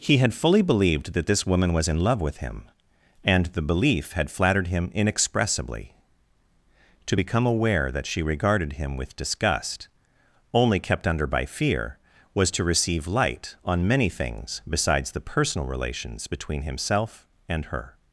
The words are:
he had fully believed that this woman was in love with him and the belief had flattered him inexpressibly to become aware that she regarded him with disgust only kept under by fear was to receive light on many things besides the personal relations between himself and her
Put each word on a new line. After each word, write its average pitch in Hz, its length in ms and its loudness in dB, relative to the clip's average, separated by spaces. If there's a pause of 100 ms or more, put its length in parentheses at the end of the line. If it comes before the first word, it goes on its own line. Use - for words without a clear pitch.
he 147 140 6
had 123 160 4
fully 196 300 4
believed 95 500 2
that 87 140 0
this - 180 2
woman 90 280 4
was 82 140 2
in 82 160 0
love 113 180 0
with 73 160 -4
him 53 260 -10 (600)
and 92 220 4
the 82 160 -4
belief 85 520 0
had 76 180 -2
flattered 95 340 2
him 90 300 -2
inexpressibly 101 960 -2 (1120)
to - 100 0
become 104 320 2
aware 110 460 2
that 67 160 -4
she - 160 -4
regarded 78 560 0
him 71 160 -4
with 65 220 -8
disgust - 720 -4 (640)
only 117 260 4
kept - 260 -2
under 78 220 0
by 67 180 -2
fear 65 540 -4 (340)
was 95 200 2
to 87 180 0
receive 82 420 0
light 101 520 -4
on 90 240 2
many 123 200 2
things - 600 -8
besides 71 420 0
the - 160 -8
personal 143 400 -2
relations 62 600 -6
between 73 340 -6
himself 101 640 -4 (220)
and 80 160 -2
her - 340 -10 (140)